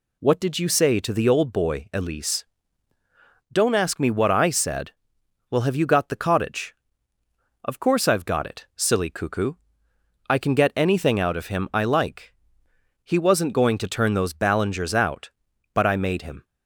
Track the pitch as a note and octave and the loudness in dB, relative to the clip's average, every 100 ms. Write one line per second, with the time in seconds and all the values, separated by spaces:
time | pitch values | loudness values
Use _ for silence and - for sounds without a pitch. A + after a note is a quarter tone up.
0 | _ _ E3+ D#3+ F#3 D3+ F3 - D#3 G#2+ | _ _ 0 0 -2 -4 -2 2 2 2
1 | - G#2 A2+ C#3 D3+ G2+ E2 C#2+ D2 G2 | -2 0 2 2 0 0 -2 -2 -6 -8
2 | F2 D#2 - - _ _ _ _ _ _ | -6 -8 -6 -8 _ _ _ _ _ _
3 | _ _ _ _ _ F#3 A#3 A3 F3+ - | _ _ _ _ _ 0 2 2 -2 0
4 | C3 G#2+ G#2+ G2 E3+ - - C#2 - _ | 0 2 2 2 2 0 -4 -6 -10 _
5 | _ _ _ _ _ A#2+ B2+ C3 D#3 D3 | _ _ _ _ _ 0 0 0 2 2
6 | - - E3 E3 - - - _ _ _ | 2 -6 0 0 0 -8 -12 _ _ _
7 | _ _ _ _ _ _ - C3 B3+ C4 | _ _ _ _ _ _ -10 -2 0 2
8 | - G#2+ F2 E2 - - - - - G#2 | 2 0 0 -4 -4 -12 -20 -6 0 0
9 | E2 - E2 - A2 E3+ _ _ _ _ | 0 -6 -8 -4 -4 -4 _ _ _ _
10 | _ _ - C3+ C#3+ C3+ C#3+ - D#3+ F#3+ | _ _ -4 -2 2 2 2 2 0 2
11 | D3 G#2+ F2+ E2+ - F#2+ F#2 G#2+ A2 D3+ | 2 2 0 -2 -4 -6 -2 -2 0 0
12 | F#2 - - _ _ _ _ _ _ _ | -2 -8 -20 _ _ _ _ _ _ _
13 | - E3+ E3+ F3+ E3 B2 B2 A2 G2+ - | -2 0 4 2 2 2 2 2 -4 -2
14 | A2 G2+ F#2 - G#2 G#2 G2+ F#2 F2 A2+ | 0 2 -2 0 0 2 0 -4 -2 0
15 | G2 C#2 - _ _ _ _ - G#2 G2 | 0 -4 -16 _ _ _ _ 0 0 0
16 | F#2+ F#2 E2 C#2+ _ _ | -2 -4 -8 -16 _ _